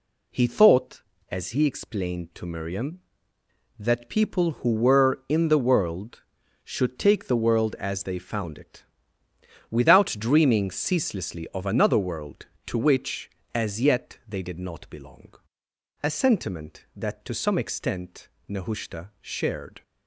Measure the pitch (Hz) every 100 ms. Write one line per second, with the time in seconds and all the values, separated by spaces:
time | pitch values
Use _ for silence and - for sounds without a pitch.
0 | _ _ _ - 120 - 214 131 - -
1 | _ _ _ 95 90 131 151 - - 104
2 | 90 87 85 - 90 82 80 92 139 180
3 | _ _ _ _ _ _ _ - 104 120
4 | - 214 208 - 170 - 123 110 120 135
5 | 135 131 _ 156 165 151 123 123 87 85
6 | 110 - _ _ _ _ - - 123 -
7 | 202 208 - 120 113 113 110 - 98 98
8 | - 92 - 107 90 73 - - _ _
9 | _ _ _ _ _ - _ 117 120 185
10 | 196 107 110 151 147 107 98 - - 185
11 | - 98 - 85 80 92 95 110 202 123
12 | 92 82 76 - - _ - 117 143 131
13 | - - - _ _ 117 110 101 135 127
14 | - - - 101 92 85 92 80 - 78
15 | 69 65 - - _ _ _ _ _ _
16 | 156 - 262 214 110 85 78 - _ -
17 | 107 - - 120 - 185 113 - 135 92
18 | 90 - - _ - 101 90 107 - 82
19 | 95 _ - - 151 80 71 - _ _